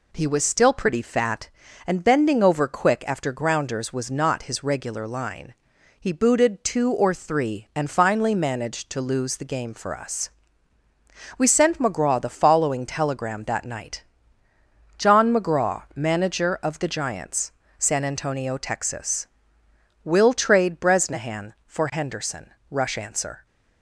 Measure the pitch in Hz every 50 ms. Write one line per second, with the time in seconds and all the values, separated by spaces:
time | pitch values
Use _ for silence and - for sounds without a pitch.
0 | _ _ - - 156 143 143 147 147 - - - 233 262 269 - - 220 113 120
1 | 113 - - 123 117 113 110 - - - _ _ - - - - - - 180 180
2 | 175 233 254 285 302 208 196 240 202 185 165 151 143 139 - - - 170 120 -
3 | - - 135 - - 139 127 120 143 160 160 151 143 123 117 110 113 - - 127
4 | 120 123 131 139 156 160 127 - - - 123 - - 139 143 135 - 120 110 110
5 | 110 110 120 127 127 107 95 - - - - _ _ _ _ _ _ _ _ _
6 | - 196 165 - 220 233 247 226 240 240 202 - _ - - 247 240 247 254 -
7 | 202 190 180 - - - 156 147 127 113 107 101 - _ _ 147 147 139 - -
8 | 175 185 208 220 220 220 214 190 160 139 127 123 120 117 - - - _ - 139
9 | 131 127 131 135 127 127 - - 143 131 139 127 120 117 110 - - 98 76 62
10 | - - - - - - _ _ _ _ _ _ _ _ _ _ _ _ _ _
11 | _ _ _ - - - - - 254 247 - - 302 320 330 - 254 220 170 156
12 | 151 143 131 120 117 123 - - - 151 160 165 165 147 135 127 127 - - -
13 | 156 147 139 120 117 113 110 107 110 - 117 107 - 120 117 107 87 - - -
14 | _ _ _ _ _ _ _ _ _ _ _ _ _ _ _ _ _ _ _ -
15 | - 208 202 214 220 233 233 226 190 170 156 143 120 101 92 - - _ _ 139
16 | 147 160 165 170 185 185 - - 175 175 185 - - 156 156 - - 165 - 160
17 | 143 127 110 92 76 - - - - - _ _ _ _ _ _ - - 151 139
18 | 139 139 143 - - 143 135 135 131 131 131 135 - - 113 - - - - -
19 | - - - - - _ _ _ _ _ _ _ _ _ _ _ _ _ _ _
20 | _ 160 165 190 220 240 254 - - - 214 190 180 180 170 _ - 180 185 185
21 | - - 180 151 135 123 107 107 101 104 _ _ _ _ - - 156 139 - 165
22 | 147 135 120 104 - - - 82 - _ _ _ _ _ 143 135 127 - - 113
23 | 101 107 107 - - 90 - - _ _ _ _ _ _ _ _